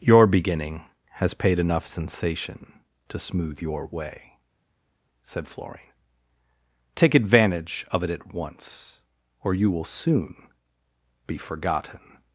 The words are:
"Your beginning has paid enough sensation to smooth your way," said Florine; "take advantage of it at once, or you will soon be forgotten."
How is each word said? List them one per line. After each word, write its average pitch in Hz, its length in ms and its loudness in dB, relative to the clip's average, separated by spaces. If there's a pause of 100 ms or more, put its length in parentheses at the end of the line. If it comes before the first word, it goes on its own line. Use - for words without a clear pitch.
"Your 113 220 10
beginning 82 600 -2 (260)
has - 240 -2
paid 92 240 2
enough 85 260 0
sensation - 880 -8 (340)
to - 120 -10
smooth 80 420 -6
your 76 260 -6
way," - 520 -12 (840)
said - 240 -10
Florine; - 440 -16 (1000)
"take 156 220 4
advantage 104 720 4
of 87 140 -2
it 85 80 -4
at 85 200 -10
once, - 680 -12 (400)
or 92 140 -2
you 101 160 2
will 85 120 -4
soon - 520 -2 (920)
be 78 140 -6
forgotten." - 800 -6 (160)